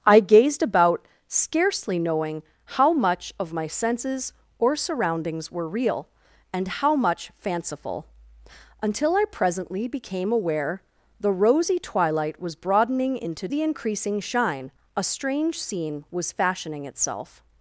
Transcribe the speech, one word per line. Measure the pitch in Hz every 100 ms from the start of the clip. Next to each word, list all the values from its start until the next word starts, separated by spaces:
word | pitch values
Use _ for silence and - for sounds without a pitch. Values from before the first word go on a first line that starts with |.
I | - 214
gazed | 180 214 277 285
about | 269 185 175 170 _ _ _
scarcely | - - 311 381 - - 180
knowing | 165 160 156 156 - _
how | - - 285
much | 330 196 175 - -
of | 170
my | 165 156
senses | - 226 233 262 262 - _ _ _
or | 233
surroundings | 294 - 285 180 165 160 160 156
were | 170 160
real | 208 247 127 - _ _ _ _
and | 185 185
how | - 285
much | 302 202 170 - _
fanciful, | 202 175 - 147 120 92 - - - - - - - _
until | 214 208 302
I | 381 415
presently | - 185 175 180 190 240
became | 262 - 190 190
aware | 233 170 156 143 185 _ _ _ _
the | 208
rosy | 185 214 294 339 359
twilight | - 202 165 156 151 -
was | 175
broadening | 156 185 196 233 254 262
into | 262 170 160 185
the | 285
increasing | 311 294 226 208 208 208
shine | - 240 220 139 131 _ _ -
a |
strange | 180 - 269 285 320 320
scene | - 185 156 147 147
was | 175 170
fashioning | - 185 185 165 147 139
itself. | - 151 104 180 - _ _